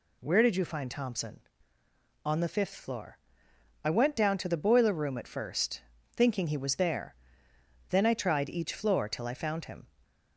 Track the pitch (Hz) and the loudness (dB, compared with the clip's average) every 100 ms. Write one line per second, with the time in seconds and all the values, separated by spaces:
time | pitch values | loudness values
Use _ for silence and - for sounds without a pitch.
0 | _ _ 127 190 240 185 175 151 127 - | _ _ 2 4 4 2 -2 -4 -6 -6
1 | 131 117 110 104 _ _ _ _ _ _ | -6 -6 -8 -12 _ _ _ _ _ _
2 | _ _ 151 156 170 - 196 - - 120 | _ _ -2 0 0 0 -2 -4 -6 -6
3 | 90 - _ _ _ _ _ _ 151 175 | -6 -16 _ _ _ _ _ _ 0 2
4 | 277 196 208 196 175 160 190 240 226 170 | 2 2 0 0 -2 0 4 6 6 2
5 | 147 127 - 135 104 - - - - _ | -2 -4 -6 -6 -6 -4 -6 -8 -16 _
6 | _ - 240 202 165 147 135 - 175 123 | _ 2 2 4 -2 -2 -2 0 0 0
7 | - - - _ _ _ _ _ _ 185 | -6 -16 -20 _ _ _ _ _ _ 2
8 | 220 226 190 147 139 175 165 - 214 170 | 2 2 2 0 0 -2 -4 -2 0 2
9 | 107 - 120 127 156 160 - 82 - _ | 0 -4 -6 -4 -4 -4 -6 -12 -16 _
10 | _ _ _ | _ _ _